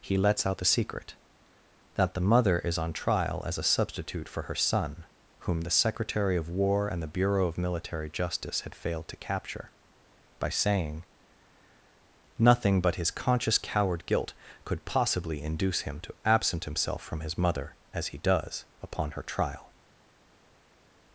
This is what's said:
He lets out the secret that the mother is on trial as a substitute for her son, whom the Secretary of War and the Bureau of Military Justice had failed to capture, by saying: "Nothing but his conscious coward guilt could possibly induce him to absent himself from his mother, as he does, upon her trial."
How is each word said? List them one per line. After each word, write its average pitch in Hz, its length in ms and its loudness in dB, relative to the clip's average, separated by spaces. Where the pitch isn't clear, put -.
He 98 160 0
lets 104 280 4
out 95 120 0
the - 80 -6
secret - 500 -2
that 95 200 2
the 90 60 0
mother 101 380 6
is 85 180 -2
on 82 160 -2
trial 85 520 0
as 82 120 -4
a 85 60 -4
substitute - 680 -2
for 80 140 -4
her - 120 -6
son, 80 500 -2
whom 82 220 0
the 82 80 -4
Secretary 104 680 2
of 82 120 -2
War 98 380 2
and 90 160 -2
the 80 40 -4
Bureau 95 400 2
of 82 100 -2
Military 85 520 -2
Justice - 520 -4
had - 120 -10
failed 82 360 -4
to - 80 -12
capture, - 540 -6
by 71 100 0
saying: 82 560 0
"Nothing 113 420 6
but 90 140 2
his 87 160 -2
conscious - 480 0
coward 92 480 0
guilt - 260 0
could - 200 -4
possibly 82 560 0
induce 80 400 0
him 73 180 -6
to - 160 -12
absent 110 380 2
himself 76 400 -4
from 80 160 -6
his 78 180 -6
mother, 82 380 0
as 82 140 -4
he - 100 -10
does, - 480 0
upon - 300 -4
her 71 120 -8
trial." - 480 -4